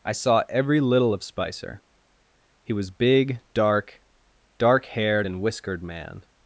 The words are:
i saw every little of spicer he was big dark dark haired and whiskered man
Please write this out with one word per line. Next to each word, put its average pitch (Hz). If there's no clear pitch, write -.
i 107
saw 113
every 139
little 123
of 98
spicer -
he 120
was 101
big 131
dark 107
dark 123
haired 107
and 92
whiskered 98
man 85